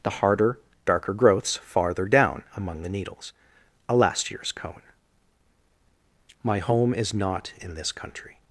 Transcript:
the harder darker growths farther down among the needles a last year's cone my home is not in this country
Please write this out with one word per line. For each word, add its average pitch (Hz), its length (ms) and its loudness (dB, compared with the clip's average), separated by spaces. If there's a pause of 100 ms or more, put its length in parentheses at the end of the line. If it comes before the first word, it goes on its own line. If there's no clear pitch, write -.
the - 60 -2
harder 104 500 2 (260)
darker 90 280 0
growths 107 440 4
farther 87 480 -2
down 113 380 4 (120)
among 85 260 -8
the 87 80 -8
needles - 440 -8 (560)
a 120 60 2
last - 360 2
year's - 220 -10
cone - 300 -12 (1600)
my 104 160 0
home 120 340 2
is 110 220 -2
not 95 440 -2
in 87 160 -12
this 78 180 -8
country - 460 -16 (120)